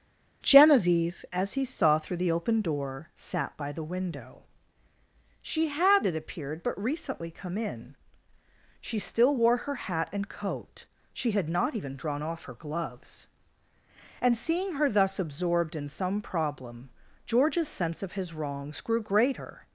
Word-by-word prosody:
Genevieve, 185 - +7
as 185 +2 0
he 270 0 0
saw 160 -12 +3
through 155 +3 -5
the 175 -1 +1
open 220 +7 +1
door, 145 -4 -4
sat 180 - -4
by 145 -1 -5
the 155 +2 -6
window. 180 +2 -6 1.0
She 320 0 0
had, 375 +7 +4
it 170 - +1
appeared, 155 0 -7
but 190 - -3
recently 255 - -3
come 180 +2 -7
in. 215 -1 -5 0.9
She 225 - -4
still 240 +7 +3
wore 235 0 +4
her 285 +3 -4
hat 170 -9 -3
and 200 0 -3
coat; 205 -1 -7 0.3
she 235 -4 -1
had 200 -6 0
not 175 +7 0
even 140 -11 -5
drawn 145 +1 -4
off 165 +2 -5
her 125 - -10
gloves. 155 +6 -7 1.0
And 245 -2 +4
seeing 345 +8 0
her 290 0 +2
thus, 195 -4 +2
absorbed 170 0 -1
in 145 -2 -5
some 185 +7 -2
problem, 135 - -5 0.4
George's 295 +7 +2
sense 170 - -3
of 195 - -5
his 185 -4 -5
wrongs 145 -1 -5
grew 230 0 0
greater. 220 +6 0
180 Hz, 150 wpm, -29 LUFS, 155-235 Hz, 1.0 s, Genevieve